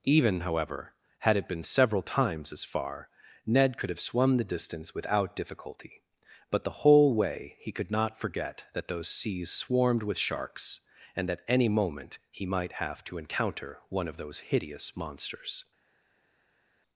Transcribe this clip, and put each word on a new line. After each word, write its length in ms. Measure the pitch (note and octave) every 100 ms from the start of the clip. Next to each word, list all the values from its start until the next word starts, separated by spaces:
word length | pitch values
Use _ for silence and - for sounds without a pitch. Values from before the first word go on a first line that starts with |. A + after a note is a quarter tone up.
Even, 380 | - D#3 A#2+ F#2
however, 540 | F2+ E2 D2+ C#2 C#2 _ _ _
had 180 | A2+ G#2
it 100 | F2
been 160 | E2+
several 380 | D#2+ - B2 G#2
times 500 | - - A#2 D#2+ D2
as 120 | -
far, 460 | - D2+ C#2 C#2+ - _ - -
Ned 320 | - B2+ C3+ B2
could 140 | F#2
have 80 | F2
swum 380 | - A#2+ C3 B2+
the 60 |
distance 520 | G2 E2+ - D#2+ D#2+
without 400 | F2 - G#2 F#2+
difficulty; 680 | - F2 - - - - - _ _ _ - _
but 140 | G2+
the 200 | - -
whole 300 | D3+ D3 D3
way 420 | A2 F#2 D2 D2 -
he 120 | -
could 200 | - F#2
not 280 | G#2+ A2 -
forget 440 | G2+ F2+ D2 - -
that 140 | F2+ -
those 200 | E2+ E2
seas 440 | - A2 F#2 F2
swarmed 500 | - - B2 B2 A#2+
with 160 | G#2 F#2
sharks, 600 | - C#2+ C2+ - - - _ - -
and 140 | - F2+
that 160 | F2 -
any 220 | B2+ A#2
moment 480 | G#2 F#2 D2 C#2 - _
he 160 | - F#2
might 240 | F#2+ F2
have 320 | - D#2 D2
to 160 | - F2
encounter 600 | D#2+ - A2 - C#2 - _
one 180 | F#2+ E2+
of 100 | D#2
those 320 | D2+ - -
hideous 480 | C3+ D#2 D2 - -
monsters. 680 | D#2+ C#2 - - - - - _ _ _ _ _ _ _ _ _ _ _ _